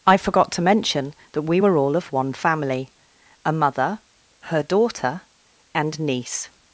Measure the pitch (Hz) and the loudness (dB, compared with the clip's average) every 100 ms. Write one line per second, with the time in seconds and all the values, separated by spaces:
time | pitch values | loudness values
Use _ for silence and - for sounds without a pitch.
0 | - 190 - 185 - - 175 214 - 143 | 6 4 4 2 2 0 2 2 2 -4
1 | 135 - _ 147 151 170 202 165 139 160 | -6 -12 _ -6 0 2 4 4 2 0
2 | - 131 135 131 170 156 139 131 131 _ | -2 -4 -4 -2 0 0 -2 -4 -6 _
3 | _ _ _ _ 160 160 143 135 139 214 | _ _ _ _ -4 0 0 0 -4 -4
4 | _ _ _ _ - 160 147 190 233 - | _ _ _ _ -4 -4 0 0 0 -2
5 | 127 165 _ _ _ _ _ 160 151 151 | -6 -6 _ _ _ _ _ -4 -4 -4
6 | 156 127 120 - - _ _ | -4 -4 -6 -10 -12 _ _